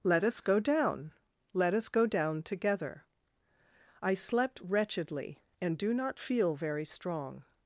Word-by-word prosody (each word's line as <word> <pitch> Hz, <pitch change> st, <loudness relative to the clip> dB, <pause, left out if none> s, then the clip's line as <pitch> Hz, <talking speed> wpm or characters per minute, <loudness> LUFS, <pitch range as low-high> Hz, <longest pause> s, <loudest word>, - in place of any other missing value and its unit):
"Let 175 Hz, -2 st, +5 dB
us 230 Hz, +2 st, +2 dB
go 195 Hz, +1 st, +4 dB
down. 270 Hz, -, +1 dB, 0.4 s
Let 180 Hz, -1 st, +3 dB
us 220 Hz, +1 st, +1 dB
go 230 Hz, -1 st, +5 dB
down 155 Hz, -6 st, 0 dB
together. 200 Hz, +2 st, -2 dB, 1.0 s
I 190 Hz, -, +2 dB
slept 245 Hz, +7 st, 0 dB
wretchedly 180 Hz, -8 st, -2 dB, 0.2 s
and 170 Hz, -3 st, -1 dB
do 210 Hz, +6 st, 0 dB
not 260 Hz, +2 st, -2 dB
feel 225 Hz, -, +1 dB
very 150 Hz, 0 st, -3 dB
strong. 155 Hz, -3 st, -6 dB
190 Hz, 140 wpm, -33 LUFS, 160-225 Hz, 1.0 s, Let